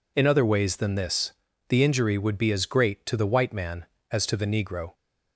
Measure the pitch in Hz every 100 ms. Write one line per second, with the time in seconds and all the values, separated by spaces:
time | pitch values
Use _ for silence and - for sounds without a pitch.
0 | _ - 139 143 117 104 101 - 104 98
1 | 87 - - _ _ _ _ 123 147 131
2 | 110 101 107 104 110 98 - 127 113 101
3 | - 110 101 127 127 104 87 87 - _
4 | _ 110 - 104 104 107 95 87 85 _
5 | _ _ _